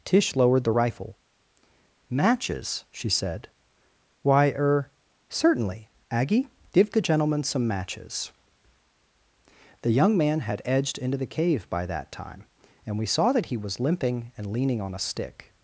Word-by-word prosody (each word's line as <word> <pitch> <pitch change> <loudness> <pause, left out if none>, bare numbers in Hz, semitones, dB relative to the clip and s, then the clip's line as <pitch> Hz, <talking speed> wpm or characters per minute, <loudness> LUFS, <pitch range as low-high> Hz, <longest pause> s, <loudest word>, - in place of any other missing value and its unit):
Tish 195 -4 +3
lowered 130 0 +5
the 115 - +2
rifle. 120 0 -1 0.9
"Matches!" 230 - 0
she - - -6
said. - - -1 0.7
"Why 140 +1 +6
er 145 0 +1 0.4
certainly. 110 - +1 0.2
Aggie, 180 - +1 0.2
give 200 +3 +5
the 220 - +3
gentleman 150 -3 +1
some 130 -3 0
matches." 95 -3 -5 1.5
The 115 - +1
young 190 - +5
man 155 0 +2
had - - -4
edged 135 +1 0
into 130 +1 -2
the 135 - -3
cave 160 - -1
by 85 +1 -3
that 85 -4 -7
time - - -13 0.4
and 105 0 -4
we 110 - -2
saw 230 - +3
that 250 -6 0
he 120 - -3
was 105 0 -6
limping 125 -5 -1
and 105 -1 -8
leaning 125 -1 -1
on 95 -1 -7
a - - -9
stick. - - -6
130 Hz, 150 wpm, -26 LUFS, 115-155 Hz, 1.5 s, Why